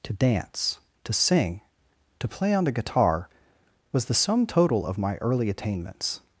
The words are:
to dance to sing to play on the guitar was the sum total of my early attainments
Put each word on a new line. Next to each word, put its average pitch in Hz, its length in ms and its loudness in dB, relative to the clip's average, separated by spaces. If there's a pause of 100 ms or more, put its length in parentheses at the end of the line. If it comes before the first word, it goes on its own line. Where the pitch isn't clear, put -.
to - 100 -8
dance - 640 0 (240)
to - 100 -6
sing 101 480 0 (580)
to - 80 -4
play 202 260 -2
on 190 100 2
the 151 80 2
guitar 98 580 2 (640)
was - 140 0
the - 80 -2
sum 233 340 2
total 139 380 2
of 95 120 -4
my 98 200 -2
early 120 320 0
attainments 95 720 -6 (200)